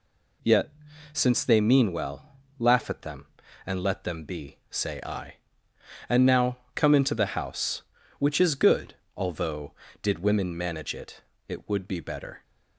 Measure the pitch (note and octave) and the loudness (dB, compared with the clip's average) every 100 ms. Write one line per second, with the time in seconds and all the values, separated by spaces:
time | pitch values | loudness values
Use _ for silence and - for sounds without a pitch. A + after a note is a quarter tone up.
0 | _ _ _ _ A#2 G#2 - - - - | _ _ _ _ 4 4 2 -12 -20 -20
1 | - - B2+ A#2+ - A2 G#2+ C3+ G#2+ E2 | -12 -2 0 0 2 4 6 4 4 0
2 | C#2+ C#2+ - - _ _ A#2 B2 - - | -4 -6 -14 -20 _ _ 2 2 0 -8
3 | - C#2+ - _ - - - F#2+ F#2+ F#2+ | -8 -12 -16 _ -20 -16 -6 -2 -2 -2
4 | - E2 D2+ F2 D2 - _ - E2 D2 | -6 -8 -8 -8 -8 -16 _ -8 -6 -6
5 | - B2 - - _ _ _ _ - - | -8 -10 -10 -18 _ _ _ _ -20 -20
6 | - B2 B2+ B2+ B2 B2 _ - D3 D3 | 0 4 4 4 2 -4 _ 0 4 4
7 | C3+ A2 G2+ F#2+ C2+ - - - _ _ | 4 -2 -2 -2 -6 -6 -6 -8 _ _
8 | _ _ C#3+ - F3+ C#3 G3+ - - - | _ _ -2 2 0 4 2 2 -4 -20
9 | _ - F#2+ E2+ E2+ D2+ C#2+ _ - - | _ -4 -4 -2 -4 -4 -10 _ -20 -6
10 | G#2 F2 G2 G#2 F#2 E2+ F2 E2 D#2 B1+ | -4 0 2 2 0 -2 -4 -6 -8 -10
11 | - - _ _ - F2+ - G2+ F#2 F2+ | -12 -18 _ _ -10 -10 -2 -4 -2 -6
12 | D#2 D2 - - _ _ _ | -4 -8 -10 -14 _ _ _